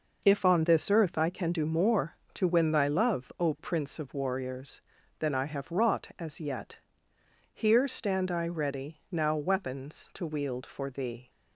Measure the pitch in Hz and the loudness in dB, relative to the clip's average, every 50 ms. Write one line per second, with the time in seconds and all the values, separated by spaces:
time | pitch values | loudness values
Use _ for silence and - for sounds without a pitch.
0 | _ _ _ _ _ 190 202 - - 185 180 165 160 170 165 160 - - 202 220 | _ _ _ _ _ 4 4 6 4 4 4 4 4 4 4 4 4 2 4 4
1 | 214 170 - - 160 170 175 - 185 165 170 165 156 156 160 160 185 226 233 170 | 4 2 0 0 -2 -2 -2 -2 -2 -2 0 0 -2 0 2 2 2 2 2 2
2 | 135 160 - _ _ _ _ - 190 175 170 170 165 156 156 151 139 143 147 160 | 0 -2 -8 _ _ _ _ -2 0 2 2 2 2 4 2 2 2 2 2 2
3 | 220 247 185 127 127 - - - 175 165 147 _ - - 185 160 143 - - - | 2 2 0 -2 -6 -10 -4 -2 0 0 0 _ -4 -2 -2 -2 -2 -4 -6 -8
4 | 147 131 - 139 135 131 127 131 131 127 127 127 135 - - - _ _ _ _ | -8 -6 -4 -4 -2 -2 -2 -2 -4 -6 -6 -8 -10 -12 -14 -14 _ _ _ _
5 | _ _ _ _ 156 151 139 131 135 127 143 143 135 - 165 185 233 220 143 113 | _ _ _ _ -4 -2 0 0 -2 -2 -4 -6 -6 -4 0 2 2 2 2 -2
6 | - - - - 170 156 - - 160 147 131 110 - _ - - _ _ _ _ | -4 -12 -10 -8 -8 -8 -6 -6 -6 -4 -4 -6 -6 _ -16 -20 _ _ _ _
7 | _ _ _ _ _ _ _ _ _ _ _ - - 214 220 240 277 277 - - | _ _ _ _ _ _ _ _ _ _ _ -2 2 4 4 4 4 2 -4 -4
8 | - 202 190 190 185 180 180 170 170 170 175 160 147 143 127 135 135 151 - _ | -2 -2 0 0 0 0 -2 -2 -2 -2 -2 -2 -2 -2 -2 -4 -8 -8 -10 _
9 | _ _ 180 160 156 151 156 156 143 175 190 190 - 131 131 135 131 147 - - | _ _ -2 0 0 2 0 0 0 0 0 0 -2 -6 -6 -6 -8 -8 -8 -10
10 | - - _ - 180 151 156 147 143 139 123 127 - - - - 139 139 131 - | -10 -10 _ -8 -6 -4 -2 -2 -2 -2 -4 -6 -8 -10 -8 -6 -6 -6 -4 -4
11 | 131 123 113 120 131 _ _ _ _ _ _ | -4 -4 -6 -8 -14 _ _ _ _ _ _